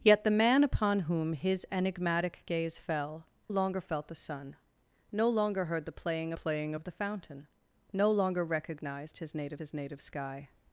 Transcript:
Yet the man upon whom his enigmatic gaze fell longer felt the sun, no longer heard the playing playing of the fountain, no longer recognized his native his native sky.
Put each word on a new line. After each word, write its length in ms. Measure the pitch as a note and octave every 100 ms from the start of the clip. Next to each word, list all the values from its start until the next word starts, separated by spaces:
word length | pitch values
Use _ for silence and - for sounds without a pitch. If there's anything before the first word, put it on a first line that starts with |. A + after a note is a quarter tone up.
Yet 200 | G#3+ G#3
the 80 | A3
man 320 | G#3+ A3+ C4+
upon 380 | C#4+ - G#3 G3+
whom 320 | D#3 E3+ D#3+
his 340 | D3+ F3+ F#3+ -
enigmatic 720 | F#3+ F#3 F3+ F3 E3+ F3 - -
gaze 320 | E3+ E3 -
fell 480 | - D3+ D3 D#3+ - _ -
longer 360 | G3 F#3+ F#3+
felt 260 | - D3+ -
the 60 |
sun, 420 | D#3+ - C#3+ C#3 - _ _ _ _ _
no 160 | G#3 A#3
longer 380 | A3 G#3 G3 E3
heard 180 | E3
the 80 | D3+
playing 400 | - E3+ E3 D#3+
playing 420 | E3 D#3+ D3+ D3+
of 80 | D#3
the 100 | E3
fountain, 540 | - G3+ G#3 - C#3 D3 _ _ _ _
no 160 | F#3+ G#3+
longer 340 | G#3 F#3 F3+
recognized 760 | E3 D#3+ - D3+ D3 C#3 D3+ -
his 160 | D#3 D#3
native 260 | C#3+ D3
his 160 | D3+
native 260 | D3+ C#3 C#3
sky. 480 | - D3 C#3 C3+ C#3 _ _